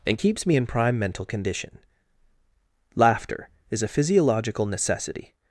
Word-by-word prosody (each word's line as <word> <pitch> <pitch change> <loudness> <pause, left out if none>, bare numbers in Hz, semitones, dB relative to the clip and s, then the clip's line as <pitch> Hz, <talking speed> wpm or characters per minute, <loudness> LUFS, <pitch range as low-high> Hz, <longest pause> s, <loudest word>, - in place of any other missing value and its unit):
and 105 +1 +1
keeps 210 - 0
me 165 -4 +4
in 125 -3 +2
prime 120 0 +1
mental 95 -2 -4
condition. 100 -4 -6 1.2
Laughter 115 -1 +2 0.2
is 110 0 -2
a - - 0
physiological 135 - +2
necessity. 100 -2 -4
115 Hz, 130 wpm, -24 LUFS, 105-135 Hz, 1.2 s, me